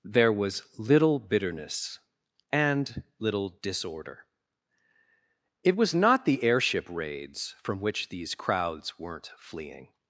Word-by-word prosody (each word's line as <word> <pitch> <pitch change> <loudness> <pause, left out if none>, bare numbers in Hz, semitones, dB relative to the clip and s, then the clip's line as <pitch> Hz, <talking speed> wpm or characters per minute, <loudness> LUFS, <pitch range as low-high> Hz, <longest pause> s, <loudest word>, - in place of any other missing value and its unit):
There 115 +1 +5
was 100 -2 -3
little 150 +6 +5
bitterness 95 - -3 0.5
and 140 -4 +1 0.2
little 100 -4 -3
disorder. 90 -5 -7 1.4
It 185 0 +5
was 215 -6 +2
not 245 +8 +6
the 135 - +2
airship 120 +2 +3
raids 75 -4 -7
from 95 - -4
which 105 +1 -3
these 85 -3 -6
crowds 85 -4 -3
weren't - - -11
fleeing. - - -14
105 Hz, 115 wpm, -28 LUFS, 90-140 Hz, 1.4 s, not